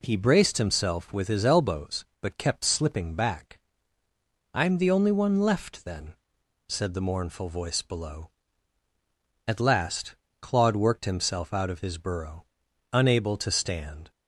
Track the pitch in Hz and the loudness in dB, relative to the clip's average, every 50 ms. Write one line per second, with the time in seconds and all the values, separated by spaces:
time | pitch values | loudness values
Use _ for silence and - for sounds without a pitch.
0 | - - 113 95 98 120 147 196 202 - - - 110 98 - - - 92 85 87 | 0 0 -2 2 4 6 6 6 6 4 2 0 0 0 0 0 0 0 -2 -4
1 | - - - 101 95 98 110 101 101 127 156 180 143 101 82 73 73 - - - | -6 -6 -4 -4 -2 -2 -2 2 4 6 4 4 4 2 -2 -4 -6 -10 -12 -12
2 | - _ _ _ - 101 - - - 147 - _ - - - - 156 151 - 101 | -12 _ _ _ -8 -8 -8 -2 -2 -2 -2 _ -2 -2 0 0 0 -2 -2 -2
3 | 87 82 80 80 113 117 90 80 - _ - _ _ _ _ _ _ _ _ _ | -4 -4 -2 -2 -2 -2 -2 -6 -12 _ -20 _ _ _ _ _ _ _ _ _
4 | _ _ _ _ _ _ _ _ _ _ - 123 156 180 185 175 185 180 185 196 | _ _ _ _ _ _ _ _ _ _ -2 0 2 2 2 2 4 4 4 4
5 | 202 208 202 196 208 208 196 196 202 214 202 - - - - - _ 90 85 78 | 4 4 2 2 2 2 2 2 2 2 0 0 -2 -12 -18 -14 _ -12 -12 -10
6 | 78 78 - _ _ _ _ _ _ _ _ _ _ - - - 104 98 90 95 | -12 -14 -18 _ _ _ _ _ _ _ _ _ _ -10 -6 -4 -4 -4 -2 -2
7 | 95 92 92 92 90 85 - - 98 87 80 90 87 85 80 - - _ 95 82 | -2 -2 -2 -2 -4 -6 -6 -8 -10 -6 -4 -6 -6 -4 -4 -6 -6 _ -8 -8
8 | 80 76 73 78 82 - _ _ _ _ _ _ _ _ _ _ _ _ _ _ | -8 -10 -10 -12 -14 -16 _ _ _ _ _ _ _ _ _ _ _ _ _ _
9 | _ _ _ _ _ _ _ _ _ - 110 - 117 131 127 98 85 - - - | _ _ _ _ _ _ _ _ _ -6 -4 0 2 2 2 2 0 -4 -6 -8
10 | - - - _ _ _ _ _ - - - 123 117 113 104 104 104 113 117 - | -10 -12 -18 _ _ _ _ _ -8 0 4 6 6 6 4 4 2 2 2 2
11 | - 101 92 90 - - 95 90 87 - - 98 95 90 90 - - 92 85 82 | -2 -4 -2 -2 -2 -4 -4 -4 -6 -4 -4 -2 -2 -2 -4 -4 -6 -6 -6 -6
12 | - 92 90 85 80 76 80 82 - _ _ _ _ _ _ _ _ _ - 123 | -6 -6 -4 -4 -6 -10 -14 -16 -18 _ _ _ _ _ _ _ _ _ 2 4
13 | 131 131 120 120 101 104 104 101 - 104 - - - - 90 82 76 76 76 78 | 4 6 4 4 2 0 -2 -2 -2 -2 -2 -2 -2 -2 -4 -6 -6 -10 -12 -14
14 | 80 - _ _ _ | -16 -20 _ _ _